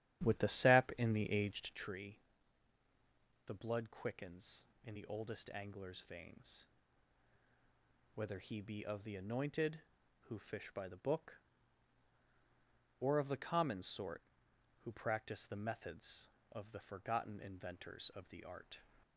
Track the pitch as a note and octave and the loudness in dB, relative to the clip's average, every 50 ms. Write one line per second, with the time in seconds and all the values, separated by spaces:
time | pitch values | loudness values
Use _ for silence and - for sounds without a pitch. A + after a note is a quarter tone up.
0 | _ _ _ _ - A#2 A2 - - G#2 - - - C3 B2+ B2+ B2+ - - - | _ _ _ _ 4 4 6 6 6 6 6 10 12 12 12 12 10 6 -2 0
1 | A#2+ A2+ G#2+ G#2+ G#2+ - G#2+ G#2 G#2 G#2 - - - - - - - - F#2+ F#2 | 2 4 4 4 4 4 4 2 2 2 -2 -4 -8 -6 -6 -6 -6 -6 -6 -6
2 | G#2 G2+ G#2 - _ _ _ _ _ _ _ _ _ _ _ _ _ _ _ _ | -8 -10 -12 -16 _ _ _ _ _ _ _ _ _ _ _ _ _ _ _ _
3 | _ _ _ _ _ _ _ _ _ - G#2+ F#2 - A2+ A#2 A#2 A#2 A2+ - - | _ _ _ _ _ _ _ _ _ -8 -8 -6 -2 0 0 0 0 -4 -12 -4
4 | - A#2+ - - G2+ F2+ F2 F2+ - - - - - _ _ _ - A#2+ G#2+ G#2 | -4 -4 -4 -4 -10 -10 -8 -6 -6 -6 -6 -6 -10 _ _ _ -12 -10 -10 -8
5 | G#2 - G#2 A2 A2 A2+ A2 - - - - G2+ G2+ G2+ G2 G2+ G2 F#2 F2+ - | -6 -6 -6 -4 -4 -4 -4 -6 -6 -6 -6 -6 -6 -6 -8 -8 -8 -8 -8 -10
6 | - - F2+ E2+ E2+ - - - - - - - - _ _ _ _ _ _ _ | -10 -10 -12 -12 -10 -14 -16 -14 -12 -12 -12 -12 -14 _ _ _ _ _ _ _
7 | _ _ _ _ _ _ _ _ _ _ _ _ _ _ _ _ _ _ _ _ | _ _ _ _ _ _ _ _ _ _ _ _ _ _ _ _ _ _ _ _
8 | _ _ - A2 G#2+ G2 G2+ F#2 - - A2+ G#2+ G2 A2 G#2+ G#2 G#2+ - G#2+ G#2 | _ _ -4 -4 -4 -4 -4 -8 -6 -6 -6 -6 -4 -6 -6 -6 -4 -4 -6 -6
9 | G2+ A2 G2+ F#2+ F#2 G#2 A#2 B2+ C#3+ C#3+ - - D#3 D#3 D#3 D#3 - _ _ _ | -6 -6 -6 -6 -4 -2 -2 -2 -2 -2 0 0 0 0 0 -6 -14 _ _ _
10 | _ _ _ _ - - A#2 G2+ - - - G2+ - - - G2+ F#2+ F#2 F2+ F#2 | _ _ _ _ -10 -8 -8 -8 -6 -6 -6 -6 -6 -6 -6 -6 -4 -4 -8 -4
11 | - C3+ D#3 D#3+ _ - - - _ _ _ _ _ _ _ _ _ _ _ _ | 0 0 0 0 _ -14 -20 -20 _ _ _ _ _ _ _ _ _ _ _ _
12 | _ _ _ _ _ _ _ _ _ _ _ _ _ _ _ _ _ _ _ _ | _ _ _ _ _ _ _ _ _ _ _ _ _ _ _ _ _ _ _ _
13 | B2+ C3+ D3 D3 C#3 C#3 C#3+ - - - E3+ E3+ E3 C#3+ G#2 F#2 F2+ - - - | 2 4 4 4 4 2 -2 -2 -2 2 4 4 4 4 2 -2 -2 -4 -4 -2
14 | G2+ F2 E2 - _ _ _ _ _ _ _ _ - _ _ _ - A#2+ A2 - | -4 -4 -6 -8 _ _ _ _ _ _ _ _ -20 _ _ _ -10 -10 -10 -2
15 | - A#2 A2 A2 - - A2 - - - G#2 G2+ G#2 A2+ A2 - - F#2+ D#2+ D#2+ | 0 0 0 0 0 -4 -4 -4 -4 -4 -4 -2 -2 -2 -2 -2 -6 -10 -8 -8
16 | - - - - - - _ _ _ _ - A2+ G2+ G#2+ A2 G2 - - G2+ F#2+ | -8 -8 -6 -8 -8 -10 _ _ _ _ -10 -10 -8 -8 -10 -12 -8 -8 -10 -6
17 | - - A2+ A2+ - G#2 G#2 G2+ - G2 G2 F2+ F#2+ F2+ F2+ - - - - - | -2 0 0 0 0 -2 -8 -8 -8 -8 -8 -8 -8 -8 -8 -8 -10 -12 -8 -6
18 | - - - G2+ F2+ - - F2 F2 F2 F2+ - - - - - - - - - | -6 -6 -6 -8 -12 -10 -14 -12 -10 -10 -10 -12 -12 -14 -16 -16 -16 -20 -20 -20
19 | - _ _ | -20 _ _